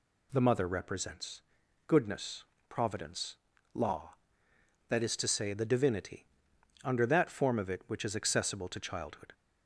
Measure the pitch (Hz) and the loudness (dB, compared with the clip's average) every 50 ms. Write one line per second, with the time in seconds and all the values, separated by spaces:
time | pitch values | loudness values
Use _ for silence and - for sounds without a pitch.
0 | _ _ _ _ _ _ - 127 123 123 117 101 92 87 92 87 - - 98 92 | _ _ _ _ _ _ 2 4 6 6 4 4 2 0 0 -4 -2 -4 -6 -6
1 | - 87 87 - - - - - _ _ _ _ _ _ _ _ _ - 156 151 | -4 -8 -8 -12 -12 -12 -14 -16 _ _ _ _ _ _ _ _ _ 4 4 4
2 | 120 101 92 - - - - - - _ _ _ _ _ - - 120 110 101 92 | 4 2 -6 -6 -8 -12 -12 -14 -16 _ _ _ _ _ -2 -2 -2 0 -2 -6
3 | 82 76 85 - - - - _ _ _ _ _ _ _ _ 123 117 95 - - | -10 -10 -8 -8 -8 -10 -10 _ _ _ _ _ _ _ _ 0 2 2 0 -2
4 | - - - _ _ _ _ _ _ _ _ _ _ _ _ _ _ _ 123 113 | -6 -14 -20 _ _ _ _ _ _ _ _ _ _ _ _ _ _ _ 0 0
5 | 117 107 - - - - - - 110 101 101 101 113 110 127 123 139 139 110 92 | 0 0 -2 -2 -2 -2 0 -2 -2 -4 -2 -4 2 2 4 4 4 4 4 0
6 | - - - - _ _ _ _ _ _ _ _ _ _ _ - - 135 127 120 | -4 -8 -16 -16 _ _ _ _ _ _ _ _ _ _ _ -8 -4 -2 2 2
7 | 120 117 147 180 170 - - - 143 131 120 110 98 92 92 - - - 113 - | 4 4 4 4 4 0 0 2 2 2 4 2 0 -2 -4 -6 -4 -8 -6 -4
8 | - 110 104 110 - - - 120 104 - - 98 90 90 - 98 - - - 87 | -4 -4 -4 -2 -2 2 2 2 0 0 -6 -6 -8 -8 -8 -8 -8 -6 -6 -6
9 | 78 76 - - - - - _ _ _ _ _ _ | -8 -8 -12 -16 -18 -20 -20 _ _ _ _ _ _